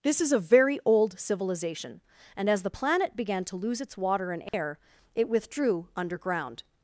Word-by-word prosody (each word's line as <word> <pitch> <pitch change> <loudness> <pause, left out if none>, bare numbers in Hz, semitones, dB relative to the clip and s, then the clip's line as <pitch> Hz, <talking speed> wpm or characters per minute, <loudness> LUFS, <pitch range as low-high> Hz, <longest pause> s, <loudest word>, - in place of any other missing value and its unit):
"This 295 +2 +2
is 325 -4 +2
a 265 - +5
very 260 - +6
old 215 -3 +4
civilization 185 -5 -4 0.3
and 195 +1 -1
as 205 -3 +2
the 195 - -3
planet 330 - 0
began 205 -6 -2
to 185 +1 -8
lose 235 +6 -3
its 265 - -11
water 190 -1 -1
and 170 -1 -6
air, 160 -8 -5 0.3
it 230 +1 +1
withdrew 225 -5 -1
underground. 175 -7 -5
200 Hz, 175 wpm, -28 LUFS, 180-240 Hz, 0.3 s, very